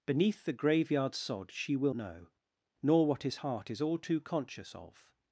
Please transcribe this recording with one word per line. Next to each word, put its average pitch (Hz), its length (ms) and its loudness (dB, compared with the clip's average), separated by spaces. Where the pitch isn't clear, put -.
Beneath 175 400 2
the 156 80 -2
graveyard 147 600 2
sod 98 360 -6
she - 240 -4
will 135 200 2
know, 87 340 -8
Nor 156 260 6
what 143 160 0
his 135 140 -2
heart 123 360 -6
is 107 100 -6
all 160 180 0
too 160 220 0
conscious - 540 -6
of! - 400 -18